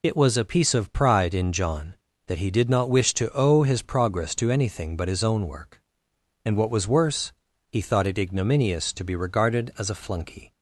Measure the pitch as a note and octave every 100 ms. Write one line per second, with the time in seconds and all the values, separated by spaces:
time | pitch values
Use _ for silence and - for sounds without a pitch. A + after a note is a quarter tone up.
0 | E3 D3+ C3+ A#2 A2 F3 D#3+ B2 G2+ -
1 | C3+ G#2 F2+ F#2 F2+ F2 F2 D#2 D#2+ -
2 | _ _ - E2+ G2 G#2 A#2+ B2+ B2 B2+
3 | A#2+ - A2+ C#3 C#3 D3+ C#3 B2 - C3
4 | A#2 F2+ D#2+ - A#2 C3+ B2 - D#2+ E2
5 | F2+ F#2 A2 A2 F2 C#2 - _ _ _
6 | _ _ _ _ A2 G#2 A2+ A2+ F#2 C#3+
7 | D#3+ - - _ _ _ _ A2 - G#2
8 | G2 F#2+ F#2 F#2 G2 C#3+ A2 E2+ - -
9 | F#2 F2+ F2+ G#2+ A#2 A#2+ A#2+ - G2+ G2
10 | - F2+ - - - _